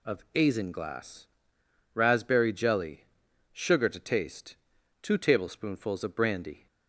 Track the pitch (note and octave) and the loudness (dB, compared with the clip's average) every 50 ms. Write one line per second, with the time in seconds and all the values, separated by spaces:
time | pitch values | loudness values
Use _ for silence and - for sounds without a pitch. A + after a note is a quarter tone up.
0 | _ A2+ G#2 - - _ _ D#3+ D#3+ D3 A#2+ A2+ G2 F2+ E2+ F2 D#2+ D2+ C#2 B1 | _ -8 -10 -10 -10 _ _ 2 2 2 2 0 -4 -6 -6 -8 -8 -8 -10 -12
1 | - - - - - _ _ _ _ _ _ _ _ _ _ _ _ _ _ A2+ | -14 -16 -20 -20 -20 _ _ _ _ _ _ _ _ _ _ _ _ _ _ 2
2 | A2+ A#2 A#2+ A#2 G#2+ - C3 A#2+ A#2 A2+ G#2 F2+ A2+ A#2 A2 G2 F2 D#2 D2 - | 4 4 4 2 2 2 2 4 4 2 0 0 0 2 2 2 -2 -6 -10 -16
3 | _ _ _ _ _ _ _ _ _ _ _ - - - F3+ C#3+ A#2 G#2 - F2+ | _ _ _ _ _ _ _ _ _ _ _ -10 2 2 4 4 4 0 -2 -4
4 | _ - B2 G#2+ E2 C#2 - - - - - _ _ _ _ _ _ _ _ _ | _ -2 -2 -2 -2 -4 -12 -18 -20 -20 -20 _ _ _ _ _ _ _ _ _
5 | - - G#3 G3 - - C3+ G#2+ F#2 F2+ - _ - G#2 F#2+ - - A2 G2 F2+ | -2 -2 -2 0 4 4 4 4 2 -4 -10 _ -8 -8 -8 -6 -6 -6 -6 -4
6 | - G2+ - - A2+ A2+ G2+ F2+ E2+ D#2 D2 - _ _ _ _ _ | -6 -8 -2 0 0 0 0 -4 -6 -10 -14 -16 _ _ _ _ _